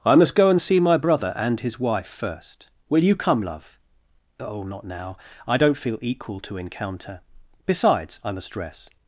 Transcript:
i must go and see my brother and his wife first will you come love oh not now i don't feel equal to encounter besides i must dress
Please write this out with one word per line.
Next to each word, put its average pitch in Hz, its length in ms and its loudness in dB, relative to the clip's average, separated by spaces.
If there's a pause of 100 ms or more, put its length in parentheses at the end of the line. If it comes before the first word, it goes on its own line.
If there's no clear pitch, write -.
i 117 120 6
must 160 200 6
go 196 140 6
and 185 120 4
see 185 200 2
my 170 180 4
brother 147 380 0
and 117 240 -2
his 120 200 -6
wife 110 280 -2
first - 640 -10 (200)
will 160 140 4
you 196 120 4
come 151 260 0
love 80 380 -10 (600)
oh 107 240 -8
not 98 220 -10
now 92 320 -12 (300)
i 120 100 0
don't 147 180 4
feel 117 260 -6
equal 117 400 -6
to - 160 -10
encounter 92 640 -10 (440)
besides 156 580 0
i 104 80 -4
must 95 200 -10
dress 85 380 -12 (180)